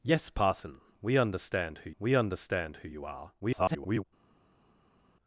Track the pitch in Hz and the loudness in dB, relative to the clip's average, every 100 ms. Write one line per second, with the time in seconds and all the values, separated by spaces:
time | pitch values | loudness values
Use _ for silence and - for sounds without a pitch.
0 | 117 160 - - 98 - 80 67 _ _ | 2 2 2 2 2 2 -6 -14 _ _
1 | 101 135 113 92 - 98 82 76 80 78 | 2 4 4 0 -2 -2 -2 -8 -14 -4
2 | 104 131 107 92 - 92 80 73 80 73 | 2 4 2 -2 -2 -2 -2 -10 -12 -10
3 | 73 67 76 _ 104 - - 165 92 110 | -10 -10 -14 _ -4 2 2 0 -2 -2
4 | 95 _ _ _ _ _ _ _ _ _ | -2 _ _ _ _ _ _ _ _ _
5 | _ _ | _ _